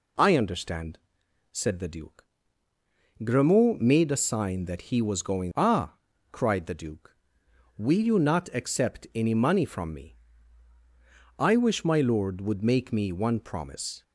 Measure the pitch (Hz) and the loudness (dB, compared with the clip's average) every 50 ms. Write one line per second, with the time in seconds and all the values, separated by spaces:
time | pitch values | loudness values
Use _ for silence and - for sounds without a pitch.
0 | _ _ _ - 151 202 180 139 110 92 92 - - - 90 82 82 80 78 _ | _ _ _ 2 4 4 6 4 2 0 -4 -8 -8 -8 -8 -6 -6 -10 -12 _
1 | _ _ _ _ _ _ _ _ _ _ _ - - 113 95 90 92 85 80 82 | _ _ _ _ _ _ _ _ _ _ _ -4 -4 -4 -4 -4 -8 -8 -8 -10
2 | 76 - _ - _ _ _ _ _ _ _ _ _ _ _ _ _ _ _ _ | -12 -14 _ -20 _ _ _ _ _ _ _ _ _ _ _ _ _ _ _ _
3 | _ _ _ _ 110 113 117 135 139 156 190 220 233 240 220 - 113 120 139 160 | _ _ _ _ -4 0 2 4 4 6 6 4 4 4 2 2 4 4 6 4
4 | 170 143 143 131 - - 123 110 104 95 92 92 90 82 87 87 - - 127 120 | 4 2 0 -2 -2 -2 -2 -2 -2 -2 -2 -4 -4 -6 -8 -10 -6 -4 -2 -2
5 | 113 104 101 92 - - 95 95 92 90 - 139 175 226 233 160 85 - _ _ | 0 0 -2 -4 -4 -4 -4 -2 -4 -4 -2 0 2 2 2 0 -2 -6 _ _
6 | _ _ _ _ _ _ - - 127 110 104 95 82 - 90 80 82 78 78 - | _ _ _ _ _ _ -6 -2 0 0 0 -2 -4 -6 -10 -10 -10 -12 -12 -14
7 | _ - _ _ _ _ _ _ _ _ _ _ _ _ _ - 104 131 165 208 | _ -20 _ _ _ _ _ _ _ _ _ _ _ _ _ -6 0 0 2 2
8 | 220 233 226 196 151 147 160 175 175 - - 123 - - - - 127 101 - - | 2 2 2 2 2 2 2 0 -2 -4 -8 -8 -6 -4 -2 -2 -2 -2 -2 -8
9 | - - _ 113 113 113 113 110 117 147 190 202 143 - - - 87 80 78 71 | -20 -10 _ -2 0 0 2 2 2 2 2 0 -2 -2 -6 -8 -8 -8 -10 -12
10 | - - - _ _ _ _ _ _ _ - - - _ _ _ _ _ _ _ | -14 -18 -20 _ _ _ _ _ _ _ -20 -20 -20 _ _ _ _ _ _ _
11 | _ _ - - - _ _ - 131 175 220 240 240 233 202 - - 165 160 156 | _ _ -20 -20 -20 _ _ 0 2 4 4 4 4 2 0 0 0 2 2 4
12 | 139 120 117 107 98 95 92 92 98 104 107 95 107 113 127 131 123 - 120 107 | 4 4 2 2 2 -2 -4 -4 -4 -4 -2 0 2 2 2 2 0 0 -2 -2
13 | 101 98 87 87 107 117 117 110 - - - 85 73 67 69 - - - - - | -2 -2 -2 -2 -2 -2 -2 -2 -4 -8 -8 -8 -8 -10 -10 -12 -12 -12 -12 -14
14 | _ _ | _ _